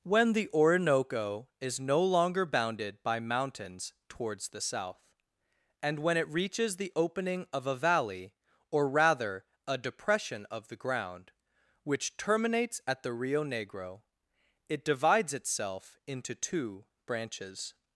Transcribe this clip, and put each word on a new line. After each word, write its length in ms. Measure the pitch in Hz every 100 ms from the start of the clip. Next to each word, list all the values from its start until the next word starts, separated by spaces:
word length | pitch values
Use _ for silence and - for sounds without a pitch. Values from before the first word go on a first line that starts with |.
When 300 | 175 214 233
the 160 | 220 202
Orinoco 960 | 156 156 180 170 135 135 120 104 104 135 _
is 200 | 131 123
no 240 | 131 147
longer 400 | 190 180 175 180
bounded 600 | 175 131 113 110 104 104
by 160 | 120 117
mountains 760 | 113 120 135 - 95 92 - _ _
towards 400 | - 113 101 -
the 120 | 104
south, 520 | - 117 92 - _ _ _ _ _ _ _ _
and 200 | 147 151
when 180 | 160 165
it 100 | 156
reaches 500 | 156 190 - 226 185
the 140 | 196
opening 500 | - 165 - 185 185 175
of 140 | 139 127
a 80 |
valley, 580 | 131 160 175 113 92 92 _ _ _ _
or 180 | 151 143
rather 560 | 143 160 143 110 95 _ _ -
a 100 | 135
depression 720 | 120 - - 208 - 110 104
of 200 | 113 107
the 60 |
ground, 540 | 113 127 127 95 90 90 _ _ _ _ _
which 340 | - 139 - -
terminates 640 | - 220 233 233 240 - -
at 160 | 131
the 100 | 127
Rio 300 | 120 127 147
Negro, 580 | 147 117 101 98 92 98 _ _ _ _ _ _ _
it 160 | 151
divides 520 | 151 135 156 214 165
itself 640 | 135 - - 101 95 - - -
into 260 | 131 -
two 520 | 120 - 175 117 98 _ _
branches. 680 | - 117 113 - 95 95 - _ _